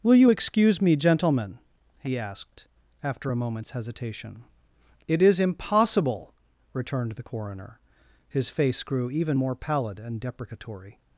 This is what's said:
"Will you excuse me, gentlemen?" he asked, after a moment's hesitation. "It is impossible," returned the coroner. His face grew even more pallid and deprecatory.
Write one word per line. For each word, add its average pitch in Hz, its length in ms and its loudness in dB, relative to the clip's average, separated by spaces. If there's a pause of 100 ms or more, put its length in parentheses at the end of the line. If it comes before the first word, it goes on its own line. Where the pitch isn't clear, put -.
"Will 240 120 6
you 247 160 8
excuse 214 520 2
me, 175 140 4
gentlemen?" 147 640 2 (440)
he 127 140 -4
asked, - 500 -12 (360)
after 139 300 -6
a 123 60 -2
moment's 117 360 -4
hesitation. 113 720 -10 (640)
"It 160 140 2
is 190 180 6
impossible," 185 960 0 (400)
returned 123 380 -4
the 120 100 -12
coroner. 101 580 -10 (480)
His 131 220 -4
face 135 340 -2
grew 127 260 -4
even 151 280 -2
more 131 200 0
pallid 117 440 -4
and 113 200 -8
deprecatory. 107 760 -12 (200)